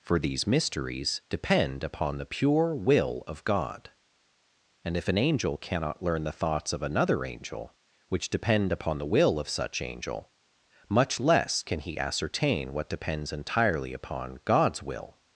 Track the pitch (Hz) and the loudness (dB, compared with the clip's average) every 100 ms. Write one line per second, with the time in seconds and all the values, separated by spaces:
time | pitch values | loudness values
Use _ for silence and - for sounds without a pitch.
0 | - 85 73 67 - 120 - - 65 64 | 2 2 2 -2 2 2 0 -4 -4 -4
1 | 71 - _ - - 185 76 67 76 - | -4 -6 _ -6 2 2 2 -2 -6 -2
2 | 73 71 69 - 139 151 165 143 95 139 | -2 -2 -6 0 2 4 2 0 4 4
3 | 127 123 - 82 - 104 131 95 - _ | 4 -2 -6 -6 0 0 0 -6 -16 _
4 | _ _ _ _ _ _ _ _ 85 87 | _ _ _ _ _ _ _ _ -4 -2
5 | - 92 143 143 85 73 - 87 78 - | 2 2 2 2 0 -2 -2 -2 -2 -2
6 | 90 80 78 - 82 78 - 71 73 87 | 0 0 -2 -2 0 0 -2 -4 0 0
7 | 180 98 64 58 - 113 - _ _ _ | 2 0 -2 -8 -10 -10 -10 _ _ _
8 | _ 92 - 92 113 107 95 85 - 73 | _ -4 0 -2 4 4 4 0 -2 -2
9 | 73 113 165 76 73 - 62 - 64 60 | 2 4 4 2 -2 -4 -4 -4 -6 -6
10 | - 55 - _ _ _ _ _ _ 104 | -8 -8 -10 _ _ _ _ _ _ 4
11 | 139 - 135 160 - - - 82 80 78 | 4 2 4 4 4 -4 -2 -4 -4 -4
12 | 69 - 78 - 147 90 65 71 78 - | -2 -2 -4 0 2 2 0 -4 -4 -4
13 | - 78 73 76 - 113 113 78 65 64 | -2 -4 -4 -6 -2 2 4 2 -4 -8
14 | - 67 64 65 - 123 147 76 67 62 | -6 -6 -6 -8 2 4 2 -2 -8 -8
15 | - _ _ | -10 _ _